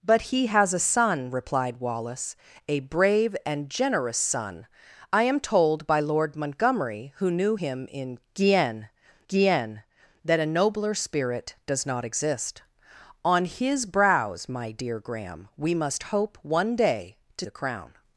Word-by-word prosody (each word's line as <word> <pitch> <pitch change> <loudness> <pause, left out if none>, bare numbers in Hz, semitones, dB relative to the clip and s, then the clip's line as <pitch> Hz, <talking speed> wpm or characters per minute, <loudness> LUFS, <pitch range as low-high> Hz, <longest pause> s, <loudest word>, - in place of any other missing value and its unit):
"But 225 +4 +5
he 260 -1 0
has 205 -4 +5
a 180 - 0
son," 180 - +3
replied 130 -1 -3
Wallace; 120 0 -5 0.3
"a 145 -1 0
brave 195 +10 +3
and 145 -1 -4
generous 135 - 0
son! - - -1 0.5
I 210 +3 +6
am 265 +4 +2
told 155 - +2
by 155 0 +3
Lord 155 +1 0
Montgomery, 145 - -1
who 190 -2 0
knew 190 +5 +1
him 135 -11 -5
in 130 -3 -9 0.2
Guienne 160 - +3 0.4
Guienne, 160 - +2 0.4
that 165 0 +3
a 155 - +1
nobler 210 +6 +1
spirit 125 - -3
does 140 0 -1
not 125 -3 -3
exist. 135 +3 -3 0.6
On 180 +1 +4
his 255 +8 -1
brows, 195 -6 +3
my 120 -3 -7
dear 115 0 -7
Graham, 100 -6 -10
we 155 +4 -1
must 150 -5 -2
hope 210 0 -2
one 180 +10 0
day 110 - +1 0.2
to - - -5
the - - -9
crown." - - -7
155 Hz, 150 wpm, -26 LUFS, 125-200 Hz, 0.6 s, I